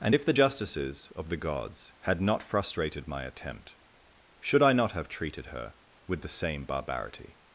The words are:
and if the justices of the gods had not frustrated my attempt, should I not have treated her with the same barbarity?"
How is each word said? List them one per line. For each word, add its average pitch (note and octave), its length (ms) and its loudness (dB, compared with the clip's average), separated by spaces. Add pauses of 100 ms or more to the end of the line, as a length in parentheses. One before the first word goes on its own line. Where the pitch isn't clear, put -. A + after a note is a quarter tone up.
and A2+ 140 6
if D3 100 4
the D#3 100 4
justices G#2+ 840 2
of E2 140 -8
the E2+ 80 0
gods D2 640 -6
had F#2 200 0
not G2+ 220 2
frustrated D#2 680 -2
my C#2 160 -6
attempt, C2 520 -10 (640)
should C#3+ 240 4
I C#3 120 8
not A#2+ 180 4
have E2 160 -4
treated D2+ 380 -6
her A#1 260 -10 (340)
with F2+ 140 -2
the - 80 -6
same D2 380 -2
barbarity?" C2 720 -6 (160)